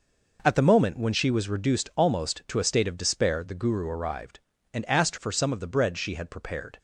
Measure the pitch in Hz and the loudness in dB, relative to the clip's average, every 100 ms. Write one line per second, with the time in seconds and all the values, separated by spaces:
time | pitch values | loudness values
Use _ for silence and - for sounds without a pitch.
0 | _ _ _ _ 151 - 143 220 107 87 | _ _ _ _ 2 4 6 6 4 0
1 | 113 107 135 117 101 101 120 123 - - | -2 2 2 0 0 -2 0 0 -2 0
2 | 170 98 78 - - 113 - 123 95 87 | 2 2 -2 -8 -4 -2 0 2 0 -2
3 | 90 - 95 80 90 90 117 104 82 82 | -6 0 0 0 -4 -4 -2 0 -2 -4
4 | 82 69 57 - _ _ _ 117 - 139 | -4 -6 -12 -20 _ _ _ -8 0 2
5 | 160 - 110 - 139 113 90 135 120 87 | 2 -2 -6 -2 -2 -2 -2 0 0 0
6 | - 85 85 - - 78 62 - | -6 -6 -8 -10 -8 -8 -10 -18